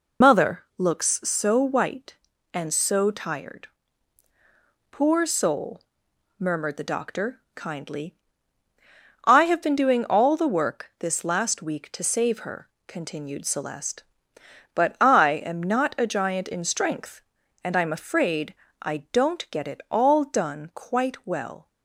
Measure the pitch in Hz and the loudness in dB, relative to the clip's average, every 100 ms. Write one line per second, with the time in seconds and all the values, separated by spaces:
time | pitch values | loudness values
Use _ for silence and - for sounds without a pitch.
0 | _ _ 269 208 151 165 _ - 185 156 | _ _ 8 8 2 -2 _ -2 -2 0
1 | - - - - 208 233 269 262 175 254 | -2 -2 -4 -2 2 2 2 0 0 -4
2 | - _ _ _ _ 180 160 - - 196 | -18 _ _ _ _ -8 -4 -2 0 2
3 | 202 208 - 143 - - - _ _ _ | 0 -2 -8 -8 -10 -18 -20 _ _ _
4 | _ _ _ _ _ _ _ _ _ - | _ _ _ _ _ _ _ _ _ 0
5 | 294 330 330 - 180 147 - - _ _ | 2 2 0 0 0 -2 -6 -14 _ _
6 | _ _ _ _ 180 170 156 143 147 151 | _ _ _ _ -2 -2 -4 -6 -6 -6
7 | - - 214 262 _ - 170 147 143 147 | -6 -6 -6 -8 _ -14 -10 -10 -10 -10
8 | 160 _ _ _ _ _ _ _ _ - | -10 _ _ _ _ _ _ _ _ -20
9 | _ _ - 262 330 339 320 277 262 247 | _ _ 6 6 6 2 2 2 4 2
10 | - 190 254 311 320 175 139 - - _ | 4 4 4 4 2 2 0 -4 -20 _
11 | 170 - 170 175 226 - 156 151 - - | -4 -4 -2 -2 -2 -4 -6 -8 -10 -8
12 | 175 - 240 220 - - - _ - 180 | -4 0 0 -2 -6 -12 -16 _ -14 -12
13 | 160 160 143 139 - - 139 147 - - | -10 -10 -8 -8 -4 -6 -6 -10 -10 -12
14 | _ _ _ _ - - _ - 165 - | _ _ _ _ -20 -20 _ 0 0 4
15 | 247 247 151 151 - 170 175 226 302 - | 6 8 6 2 -4 -6 -2 0 0 -2
16 | 233 208 190 185 180 180 170 - 349 - | -2 -2 -2 -4 -6 -6 -6 -2 -2 -4
17 | - - _ _ _ _ 180 180 165 156 | -10 -20 _ _ _ _ -2 0 -2 -6
18 | - 330 226 156 151 - _ _ - 151 | -2 0 0 0 -6 -12 _ _ -6 -6
19 | - 240 277 349 - 156 143 131 - 214 | -2 2 2 -2 -8 -8 -8 -12 -4 2
20 | 262 302 285 220 160 147 151 - - 247 | 4 4 2 -2 -4 -8 -14 -16 -4 -2
21 | 262 - - 160 120 - _ _ | -2 -6 -6 -6 -6 -12 _ _